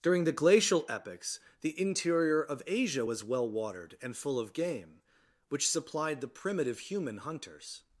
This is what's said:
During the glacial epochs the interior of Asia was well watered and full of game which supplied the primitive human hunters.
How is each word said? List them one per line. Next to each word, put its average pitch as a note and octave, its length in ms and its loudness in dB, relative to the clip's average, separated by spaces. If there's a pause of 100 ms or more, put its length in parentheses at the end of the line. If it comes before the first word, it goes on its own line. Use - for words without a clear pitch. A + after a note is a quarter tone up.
During F3 220 4
the D#3+ 80 4
glacial F3+ 580 6
epochs G2 500 -8 (220)
the D#3+ 180 -4
interior E3 640 2
of C#3 240 -6
Asia F3+ 400 0
was A2 240 -2
well A#2+ 260 0
watered G#2 520 -6
and B2 120 -8
full C3+ 240 -2
of G#2+ 140 -4
game A#2 480 -4 (480)
which - 220 0
supplied D#3 500 -2
the C3+ 80 -6
primitive D#3 520 -2
human D3+ 360 -6
hunters. G2+ 680 -12 (180)